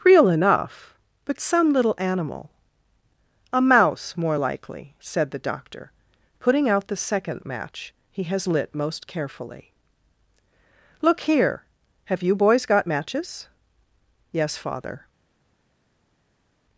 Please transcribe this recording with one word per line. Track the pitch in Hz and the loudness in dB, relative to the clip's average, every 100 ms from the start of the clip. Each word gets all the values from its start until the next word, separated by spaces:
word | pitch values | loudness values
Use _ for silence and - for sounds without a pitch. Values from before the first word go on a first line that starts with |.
"Real | 370 370 214 | 8 8 8
enough, | 165 196 165 - - - _ _ _ | 4 4 2 0 -12 -20 _ _ _
but | - 277 | -8 -6
some | - 339 320 | -2 2 2
little | 269 226 - | 2 0 0
animal | 185 185 156 131 151 _ _ _ _ _ _ _ _ _ _ | -2 -2 -4 -8 -14 _ _ _ _ _ _ _ _ _ _
a | 254 | 0
mouse, | 262 247 175 - - | 6 6 6 2 -10
more | 175 165 151 | -4 -2 0
likely," | 131 - - - 143 _ | -2 -4 -12 -14 -16 _
said | - 180 147 | -6 -4 -2
the | 139 | -4
doctor, | 135 135 - - - _ _ _ _ _ | -6 -8 -12 -18 -18 _ _ _ _ _
putting | 247 277 269 | 0 2 2
out | 202 - | 0 -2
the | 202 | -8
second | - 196 190 135 - | -4 -4 -4 -10 -8
match | 120 - - - _ _ | -10 -10 -12 -18 _ _
he | - | -8
has | 170 190 185 | -4 -4 0
lit | 156 - 147 | -2 -2 -4
most | 147 - - | -6 -6 -10
carefully. | 175 139 - 117 127 _ _ _ _ _ _ _ _ _ _ _ _ _ _ | -8 -8 -10 -14 -14 _ _ _ _ _ _ _ _ _ _ _ _ _ _
"Look | 320 330 | 0 0
here, | - 302 165 - _ _ _ _ - | 0 2 2 -2 _ _ _ _ -6
have | 185 | -2
you | 180 196 | 0 2
boys | 208 247 - | 4 2 2
got | 202 170 | 0 2
matches?" | 147 - 269 359 - - _ _ _ _ _ _ _ _ | -4 -4 -8 -8 -16 -20 _ _ _ _ _ _ _ _
"Yes, | 165 151 - | -4 -4 -4
father." | 143 131 - 135 _ _ _ _ _ _ _ _ _ _ _ _ _ _ _ _ _ | -8 -8 -10 -12 _ _ _ _ _ _ _ _ _ _ _ _ _ _ _ _ _